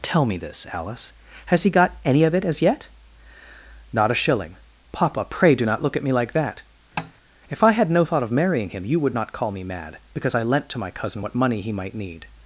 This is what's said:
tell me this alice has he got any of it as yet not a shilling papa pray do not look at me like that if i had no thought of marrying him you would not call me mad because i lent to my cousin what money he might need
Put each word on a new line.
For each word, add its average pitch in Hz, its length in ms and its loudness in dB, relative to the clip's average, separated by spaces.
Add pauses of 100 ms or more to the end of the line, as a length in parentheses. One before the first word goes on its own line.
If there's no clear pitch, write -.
tell 151 240 2
me 104 100 0
this 82 380 -6
alice 92 400 -8 (320)
has 175 160 2
he 202 80 4
got 180 340 2
any 139 200 4
of 160 100 4
it 185 100 0
as 170 160 -2
yet 196 280 2 (1040)
not 110 160 4
a 117 60 2
shilling 95 420 0 (340)
papa 151 340 0
pray - 280 4
do 120 100 2
not 107 200 0
look 143 120 -2
at 139 60 -2
me 139 100 -2
like 120 200 0
that 151 320 -4 (840)
if - 160 0
i 220 80 8
had 214 180 2
no 170 140 4
thought 156 220 0
of 110 80 -4
marrying 135 380 0
him 92 140 -8
you 139 140 0
would 139 160 0
not 113 200 -4
call 110 180 -4
me 95 140 -8
mad 87 340 -10 (160)
because 135 200 -2
i 117 80 0
lent 135 280 0
to 123 100 -6
my 92 100 -6
cousin 104 340 -8
what 107 120 -8
money 123 260 0
he 107 120 -6
might 98 240 -8
need 87 320 -12 (180)